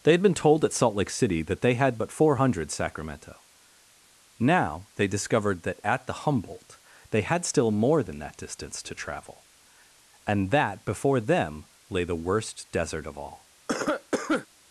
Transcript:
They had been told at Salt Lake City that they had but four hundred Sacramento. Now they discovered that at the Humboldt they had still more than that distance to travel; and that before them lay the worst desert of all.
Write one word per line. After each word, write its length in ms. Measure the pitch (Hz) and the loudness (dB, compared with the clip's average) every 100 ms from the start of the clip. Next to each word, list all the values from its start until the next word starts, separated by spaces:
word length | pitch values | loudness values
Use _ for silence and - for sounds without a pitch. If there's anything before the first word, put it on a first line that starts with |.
They 80 | - | 6
had 100 | 170 | 6
been 120 | 196 | 4
told 320 | 165 156 156 | 6 6 6
at 80 | 143 | 4
Salt 220 | - 123 | 2 2
Lake 160 | 101 92 | 2 -2
City 320 | - 117 82 | 0 0 0
that 180 | 80 92 | -2 0
they 140 | 123 | 2
had 220 | 120 135 113 | 2 0 0
but 140 | 107 | -8
four 260 | - 156 | 2 2
hundred 360 | 135 131 95 73 | 4 2 0 -6
Sacramento. 720 | - 80 - 78 71 - - _ _ _ _ _ _ _ _ _ _ | -4 -4 -4 -10 -12 -18 -20 _ _ _ _ _ _ _ _ _ _
Now 520 | 117 180 107 78 95 | 2 2 0 -4 -12
they 140 | - 101 | -2 -2
discovered 540 | 101 - 120 104 92 | 0 0 0 2 -2
that 180 | 95 - | -4 -4
at 240 | 104 127 - | -2 -2 -4
the 180 | - | -4
Humboldt 540 | - 131 - 92 - - _ - - | 0 0 -2 -16 -18 -20 _ -20 -2
they 120 | 110 | -2
had 220 | 92 175 | 2 -2
still 280 | - - 113 | 2 2 2
more 300 | 104 120 160 | 2 4 2
than 160 | 104 73 | 0 -8
that 180 | 71 - | -12 -14
distance 440 | 76 - - - | -14 -12 -12 -12
to 120 | - | -12
travel; 500 | - - 71 - - _ _ _ _ - _ _ _ | -12 -10 -10 -12 -20 _ _ _ _ -20 _ _ _
and 260 | - 101 95 | -2 0 2
that 340 | 143 120 95 | 2 2 -4
before 340 | - 101 143 135 | -8 -2 0 0
them 480 | 110 175 87 76 - _ _ | 2 0 0 -6 -16 _ _
lay 160 | 95 | -4
the 100 | 87 | -2
worst 560 | 85 82 107 - - - | -2 0 -2 -2 -14 -6
desert 360 | 90 82 80 76 | -4 -2 -6 -10
of 120 | 73 | -12
all. 280 | 71 - _ _ - - - 277 - - - 277 - _ _ | -14 -16 _ _ -6 -4 -2 -4 -4 -6 -2 -2 -4 _ _